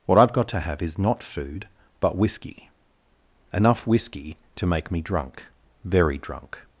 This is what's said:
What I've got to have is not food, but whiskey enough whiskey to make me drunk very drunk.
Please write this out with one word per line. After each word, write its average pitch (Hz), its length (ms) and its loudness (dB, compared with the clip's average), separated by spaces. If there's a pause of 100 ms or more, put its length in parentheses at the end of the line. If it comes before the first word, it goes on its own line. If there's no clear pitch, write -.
What 92 120 6
I've 120 160 6
got 123 160 0
to 90 120 -2
have 76 200 -6
is 82 160 -4
not 98 260 0
food, 73 440 -10 (320)
but 85 160 0
whiskey - 540 -4 (840)
enough 113 320 2
whiskey 80 520 -2 (180)
to - 100 -6
make 85 240 0
me 85 120 -2
drunk 78 460 -6 (360)
very 85 340 4
drunk. - 480 -14 (140)